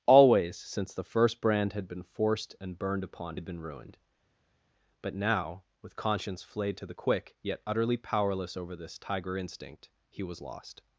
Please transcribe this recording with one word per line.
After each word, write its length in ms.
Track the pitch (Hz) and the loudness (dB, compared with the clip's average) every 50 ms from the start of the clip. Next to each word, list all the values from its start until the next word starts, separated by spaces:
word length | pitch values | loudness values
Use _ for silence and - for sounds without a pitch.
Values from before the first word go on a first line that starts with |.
| _ | _
Always 520 | - 131 139 139 131 117 101 87 85 95 | 10 12 12 12 10 8 6 4 0 -6
since 360 | - - - - 104 98 - - | -10 -14 -8 -4 -4 -4 -4 -6
the 100 | - - | -10 -10
first 380 | - - 113 117 113 - _ | -2 4 4 4 4 4 _
brand 320 | - 110 107 104 104 101 101 | 2 2 4 4 2 0 -2
had 140 | 104 95 | -6 -8
been 160 | 90 - 90 85 | -8 -10 -12 -12
forced 520 | _ _ - 107 107 107 107 - - - _ | _ _ 0 0 0 0 -2 -4 -12 -14 _
and 200 | 98 92 90 87 | -10 -10 -8 -4
burned 240 | 98 95 98 98 92 | -2 -2 -2 -2 -4
upon 340 | 87 - - 87 82 80 | -8 -10 -10 -10 -8 -8
had 100 | 87 85 | -8 -8
been 160 | 92 87 85 | -8 -10 -8
ruined. 360 | 80 78 73 - - - - _ _ _ _ _ _ _ _ _ _ _ _ _ _ _ _ _ _ _ _ _ | -8 -10 -10 -12 -14 -18 -20 _ _ _ _ _ _ _ _ _ _ _ _ _ _ _ _ _ _ _ _ _
But 140 | - 98 - | -10 -8 -6
now 480 | 98 98 110 110 95 82 78 87 92 _ _ _ _ | -2 -2 0 0 -2 -2 -6 -10 -14 _ _ _ _
with 140 | - 92 _ | -20 -16 _
conscience 480 | - - 110 107 98 - 101 92 - - | -6 -2 -2 -2 -2 -2 -6 -8 -10 -12
flayed 340 | - - 107 101 104 98 | -10 -6 -4 -4 -4 -4
to 80 | - - | -6 -10
the 80 | 87 | -14
quick, 440 | 87 - - 131 113 92 - - _ _ | -14 -4 0 0 0 0 -2 -10 _ _
yet 200 | - 98 92 - _ | -6 -6 -6 -6 _
utterly 320 | 107 107 113 113 117 123 | -4 -2 0 0 0 -2
powerless 600 | 120 - - - 107 104 101 98 95 92 87 - | -4 -2 -2 0 0 0 0 -2 -4 -6 -6 -6
over 180 | 95 90 87 90 | -8 -8 -8 -10
this 220 | 82 82 80 - | -12 -12 -14 -14
tiger 400 | - - - 101 95 90 92 92 | -14 -8 -6 -6 -6 -4 -4 -6
instinct, 520 | 95 92 87 - - 71 67 76 _ - _ _ _ _ _ | -6 -6 -8 -10 -14 -14 -16 -16 _ -20 _ _ _ _ _
he 140 | _ - 98 | _ -10 -8
was 180 | 87 87 80 | -8 -8 -10
lost. 400 | 73 67 - - - - - - _ _ _ | -12 -12 -12 -14 -14 -18 -20 -20 _ _ _